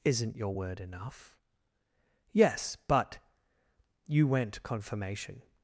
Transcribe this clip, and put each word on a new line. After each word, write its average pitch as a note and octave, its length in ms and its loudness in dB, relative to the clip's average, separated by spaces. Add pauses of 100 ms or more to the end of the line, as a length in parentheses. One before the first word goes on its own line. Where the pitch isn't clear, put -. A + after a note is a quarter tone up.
"Isn't A#2 320 0
your G2+ 180 -4
word F#2 280 -6
enough?" F#2 580 -12 (920)
"Yes, G3 440 4 (120)
but" C3+ 300 2 (880)
"You D3+ 200 4
went C3 360 -2
confirmation. G2+ 800 -8 (220)